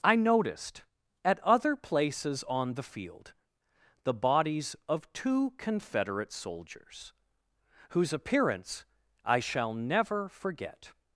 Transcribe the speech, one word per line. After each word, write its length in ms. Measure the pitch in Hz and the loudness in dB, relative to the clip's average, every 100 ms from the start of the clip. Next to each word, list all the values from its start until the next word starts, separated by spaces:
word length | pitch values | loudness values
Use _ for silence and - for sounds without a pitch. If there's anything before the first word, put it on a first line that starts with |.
I 120 | 196 | 6
noticed, 680 | 226 226 226 143 - - - _ _ _ _ | 6 6 4 2 -6 -12 -16 _ _ _ _
at 160 | 185 196 | 0 2
other 340 | 185 233 302 | 4 4 4
places 680 | 190 - 151 147 - 151 135 | -4 0 0 0 -2 -4 -4
on 280 | - 127 127 | -2 -2 -2
the 100 | 127 | -4
field, 500 | - 110 90 95 - _ _ _ _ _ _ _ | -8 -10 -12 -14 -20 _ _ _ _ _ _ _
the 100 | - | -4
bodies 640 | 113 127 147 156 151 143 - - | 0 4 4 2 -2 -6 -10 -4
of 240 | 156 - | -4 -4
two 380 | - 262 262 269 - | -6 0 0 0 -4
Confederate 720 | - 214 - 110 98 98 107 | -4 -4 -2 -2 -2 -4 -6
soldiers, 840 | - 98 85 85 - - - - _ _ _ _ _ _ _ - | -8 -8 -10 -12 -18 -18 -20 -20 _ _ _ _ _ _ _ -4
whose 220 | 175 170 | 0 0
appearance 760 | 151 - 277 202 92 - - - _ _ _ | -2 0 2 2 0 -6 -14 -14 _ _ _
I 160 | - 123 | 0 2
shall 340 | - 135 113 | 2 -2 -2
never 540 | 113 117 196 214 208 196 | -2 0 0 0 -4 -6
forget. 680 | - 190 165 92 - - _ _ | -6 -6 -6 -10 -10 -20 _ _